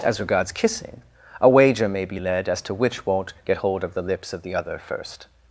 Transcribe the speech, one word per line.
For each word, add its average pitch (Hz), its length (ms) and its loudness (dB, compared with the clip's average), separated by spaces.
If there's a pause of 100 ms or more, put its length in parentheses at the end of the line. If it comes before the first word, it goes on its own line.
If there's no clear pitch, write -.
As 113 160 0
regards 95 320 0
kissing, - 500 -2 (380)
a 127 100 8
wager 131 380 6
may 98 180 -2
be 95 140 -8
led 92 300 -2
as 90 160 -2
to 101 100 -6
which 117 320 -2
won't 95 280 -2 (120)
get - 120 2
hold 95 280 -2
of 90 100 -6
the 92 80 -4
lips 90 320 -4
of 82 100 -10
the 90 120 -8
other 82 240 -4
first. - 480 -10 (240)